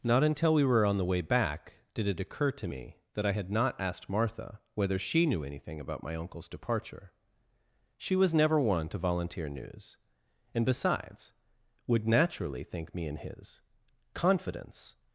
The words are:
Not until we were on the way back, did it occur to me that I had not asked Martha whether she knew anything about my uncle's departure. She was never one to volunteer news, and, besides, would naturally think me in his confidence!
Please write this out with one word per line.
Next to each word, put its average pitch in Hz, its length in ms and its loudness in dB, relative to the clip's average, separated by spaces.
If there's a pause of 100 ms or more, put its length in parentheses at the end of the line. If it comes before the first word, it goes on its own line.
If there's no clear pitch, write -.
Not 120 200 4
until 156 300 2
we 151 100 4
were 120 220 6
on 101 120 4
the 95 80 2
way 90 160 2
back, 80 540 -2 (180)
did 104 140 -2
it 95 120 -2
occur 135 320 -2
to - 160 -6
me 65 340 -8 (140)
that 104 120 -2
I 101 60 2
had 98 200 -2
not 113 300 0
asked 95 300 -4
Martha 110 500 -2 (140)
whether 95 240 2
she 165 280 2
knew 98 160 2
anything 71 380 -8
about 71 240 -6
my 80 120 -4
uncle's 82 340 -8
departure. - 600 -6 (840)
She - 180 -2
was 185 200 4
never 156 260 6
one 90 300 2
to 101 80 -4
volunteer 87 500 0
news, 65 480 -10 (580)
and, 117 120 2
besides, - 680 -2 (540)
would 113 200 2
naturally 110 560 2
think 82 320 -6
me 85 120 -2
in 73 120 -4
his - 440 -12 (500)
confidence! - 840 -2 (180)